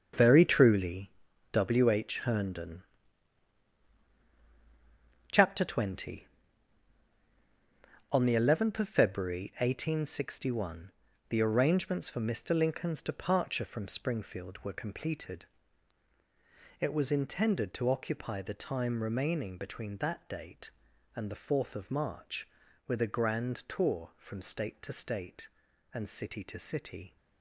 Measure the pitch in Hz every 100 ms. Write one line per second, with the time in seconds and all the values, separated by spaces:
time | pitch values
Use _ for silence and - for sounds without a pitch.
0 | _ - 117 147 175 - 123 101 90 92
1 | 101 - - _ _ 110 95 120 120 107
2 | 110 - 127 110 98 87 82 87 _ _
3 | _ _ _ _ _ _ _ _ _ _
4 | _ _ _ _ - - - - - _
5 | _ _ _ - 196 - 180 - 101 92
6 | - 87 - _ _ _ _ _ _ _
7 | _ _ _ _ _ _ _ _ - -
8 | _ 135 123 113 120 160 220 208 208 -
9 | 107 98 92 87 98 - 123 131 - 156
10 | 151 - - - 135 117 90 82 90 _
11 | _ _ _ 113 110 110 139 180 - 180
12 | - 123 110 113 - 165 160 - 175 156
13 | - - - 185 - - - 117 98 -
14 | - 117 - 92 92 95 101 - 107 -
15 | 160 156 - 87 - _ _ _ _ _
16 | _ _ _ _ _ - - - 147 151
17 | 135 143 135 - 220 160 101 - 123 131
18 | - 117 - 101 95 101 - 131 123 117
19 | 110 117 147 170 101 90 95 - 107 101
20 | 151 170 _ 87 82 - - _ _ _
21 | _ - 107 98 - 143 - 107 95 139
22 | 139 82 - - - _ _ _ - 117
23 | 113 - 113 110 123 120 - - 175 90
24 | 82 _ - 98 - - 107 - - -
25 | - 110 90 - - _ _ _ _ 123
26 | 104 - 107 - 95 - - 151 - 90
27 | 95 _ _ _